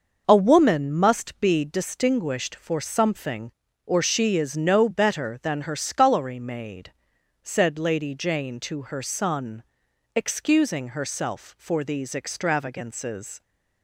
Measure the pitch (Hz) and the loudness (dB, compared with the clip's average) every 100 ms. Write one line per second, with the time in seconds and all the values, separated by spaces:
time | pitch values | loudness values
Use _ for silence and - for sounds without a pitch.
0 | _ _ - 208 196 330 285 156 143 156 | _ _ 6 6 8 8 8 4 0 2
1 | 196 233 - - 202 160 147 185 - - | 2 2 -6 -2 2 2 0 -4 -6 0
2 | 254 262 160 127 - - - 160 - - | 0 0 -2 -6 -8 -12 -6 -6 -2 2
3 | 220 - 156 113 117 _ _ _ - 175 | 2 0 -6 -8 -10 _ _ _ -2 0
4 | - - 226 185 143 151 160 202 226 196 | 0 0 2 2 -2 -2 2 4 4 2
5 | 214 165 120 117 160 147 147 151 - - | 0 0 -8 -6 -4 -4 -6 -8 -6 4
6 | 269 208 131 123 120 120 110 92 - _ | 4 4 -2 -8 -8 -10 -10 -14 -18 _
7 | _ _ _ _ - - 175 151 165 160 | _ _ _ _ -4 2 2 2 -2 0
8 | 147 139 175 156 135 120 - 151 127 143 | -2 -4 -4 -4 -6 -10 -8 -8 -8 -8
9 | - - 190 147 123 110 _ _ _ _ | -8 -2 -2 -2 -6 -10 _ _ _ _
10 | _ - - - - 311 294 151 123 139 | _ -4 -4 -6 2 2 2 -2 -6 -6
11 | 135 - 139 98 - _ - 160 147 147 | -6 -4 -6 -6 -14 _ -4 -4 -2 -6
12 | 131 143 - - 175 151 135 135 117 - | -6 -8 -8 -6 -2 -2 -2 -10 -12 -8
13 | 123 104 107 - _ _ _ _ | -8 -8 -12 -18 _ _ _ _